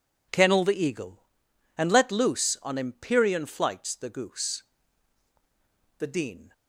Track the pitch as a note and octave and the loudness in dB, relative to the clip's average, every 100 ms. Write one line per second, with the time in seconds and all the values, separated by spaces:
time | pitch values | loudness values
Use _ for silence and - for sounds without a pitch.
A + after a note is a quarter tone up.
0 | _ _ _ - F#3 F#3+ F3+ G3 D#3 A2 | _ _ _ 4 6 6 2 0 -2 -2
1 | F#2+ F2+ _ _ _ _ _ - E3 A#3 | -14 -16 _ _ _ _ _ -4 4 4
2 | B3+ G3+ B3 B2+ - - C3+ C3+ B2+ - | 4 0 0 0 -4 -4 -6 -6 -6 -10
3 | - A#3+ G#3+ F3+ D3 - D3+ F#2+ - - | 0 2 2 0 -6 -2 -2 -2 -10 -10
4 | B2 C3 G#2+ - - - _ _ _ _ | -10 -10 -12 -8 -8 -8 _ _ _ _
5 | _ _ _ _ _ _ _ _ _ _ | _ _ _ _ _ _ _ _ _ _
6 | D3 F3 C#3 F2 E2 _ | -6 -4 -6 -10 -20 _